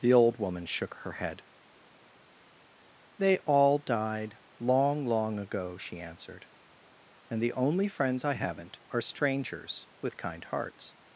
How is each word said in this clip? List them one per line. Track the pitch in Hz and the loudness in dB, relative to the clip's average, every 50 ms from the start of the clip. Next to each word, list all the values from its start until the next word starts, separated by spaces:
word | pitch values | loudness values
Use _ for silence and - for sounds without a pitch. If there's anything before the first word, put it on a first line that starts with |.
The | - 120 | 6 8
old | 123 123 117 117 113 | 8 8 8 6 4
woman | - 104 92 90 87 87 | 0 -4 -4 -2 -4 -6
shook | - - - 101 - - | -6 -4 -4 -4 -6 -8
her | - - 92 82 | -12 -10 -10 -8
head. | - 92 82 82 - - - - - - - - - - - - - - - - - - - - - - - - - - - - - - - - - - - - - | -6 -6 -6 -6 -8 -16 -20 -20 -20 -20 -20 -20 -20 -20 -20 -20 -20 -20 -20 -20 -20 -20 -20 -20 -20 -20 -20 -20 -20 -20 -20 -20 -20 -20 -20 -20 -20 -20 -20 -4 0
'They | 196 196 190 - | 4 4 4 4
all | - - 143 143 139 139 143 | 4 4 6 6 6 6 4
died | 147 - - 123 107 110 110 110 107 107 107 - - - - - - | 2 0 0 0 0 0 -2 -2 -4 -4 -8 -10 -16 -20 -20 -12 -4
long, | 120 123 127 131 139 143 143 151 139 | 2 2 4 4 4 2 2 0 0
long | 120 117 110 110 110 110 | 0 2 2 2 0 -2
ago,' | 104 101 98 - 101 90 90 90 | -4 -4 -4 -4 -4 -4 -6 -8
she | 90 - - 90 85 | -10 -10 -10 -10 -10
answered, | 87 85 82 - - - 90 90 - - - - - - - - - - - - - - - - - - | -10 -12 -10 -10 -12 -12 -12 -16 -18 -20 -20 -20 -20 -20 -20 -20 -20 -20 -20 -20 -20 -20 -20 -20 -10 -6
'and | 113 110 | -2 0
the | 113 120 - | 0 0 0
only | 123 127 143 165 185 202 | 0 0 2 2 0 0
friends | 202 - - 139 131 127 127 - | -2 0 0 0 0 0 0 -2
I | 147 131 | -2 -2
haven't | 95 95 92 82 - 85 87 - - - - | -2 -4 -4 -6 -8 -12 -16 -16 -20 -14 -4
are | - 120 | -4 -2
strangers | 113 - - - 151 139 135 139 131 - 85 80 - - - - - - - - | -2 -2 -2 0 0 0 0 -2 -4 -6 -10 -12 -6 -6 -6 -6 -6 -12 -14 -8
with | - 123 - | -8 -8 -6
kind | - - 87 82 82 - | -6 -8 -8 -8 -8 -10
hearts. | - - 139 113 - - - - - - - - - - | -6 -6 -6 -6 -6 -8 -10 -12 -12 -12 -16 -20 -20 -20